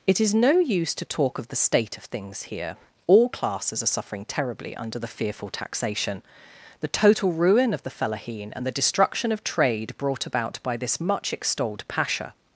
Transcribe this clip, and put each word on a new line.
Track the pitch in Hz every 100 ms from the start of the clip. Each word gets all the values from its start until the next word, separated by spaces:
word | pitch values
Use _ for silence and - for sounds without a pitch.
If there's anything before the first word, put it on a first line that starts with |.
| -
It | 190
is | 214
no | 214 247 349
use | 311 185 165
to | -
talk | 170 - 135 -
of | -
the |
state | - - 127 110 -
of |
things | - 113 98 98
here; | - 95 85 - - _
all | - 202 247
classes | - 117 98 - 110
are | 120
suffering | - - 101
terribly | 101 - 131 107 104
under | - 113 117
the | 110
fearful | - 107 - 101
taxation, | - - - 113 104 - 98 _ - - - - -
the | 156
total | - 214 214 190
ruin | 165 175 214 254
of | 160
the | -
fellaheen, | - 117 107 - 110 104
and | -
the | 127
destruction | 131 - - 196 - 226
of | 214
trade | - - 135 110 110 -
brought | 139 131
about | - 123 113 -
by | 127
this | 120 120 -
much | 175 202 -
extolled | - - - 117 104 -
Pasha. | - 147 - - _ _